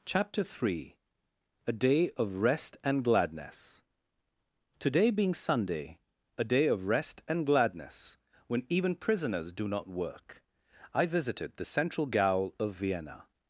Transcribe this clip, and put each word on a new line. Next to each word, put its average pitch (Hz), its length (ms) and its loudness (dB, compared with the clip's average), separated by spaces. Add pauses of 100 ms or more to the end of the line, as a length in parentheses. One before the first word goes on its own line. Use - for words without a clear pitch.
CHAPTER 202 400 0
three, 85 540 -4 (680)
A - 40 0
DAY 131 460 4
OF 101 200 -2
REST 117 460 2
AND 139 200 0
GLADNESS 85 800 0 (960)
Today 165 320 2
being 196 240 2
Sunday, 87 640 -2 (400)
a 117 40 0
day 123 220 2
of 101 220 0
rest 120 400 -2
and 165 180 -2
gladness 113 720 0 (300)
when 120 200 -2
even 180 280 0
prisoners 110 580 -2
do 104 140 -4
not 101 200 -4
work, - 560 -8 (480)
I 151 140 2
visited 139 500 -2
the - 100 -6
central 156 420 0
gaol 95 520 2
of 107 140 0
Vienna. 87 540 -6 (220)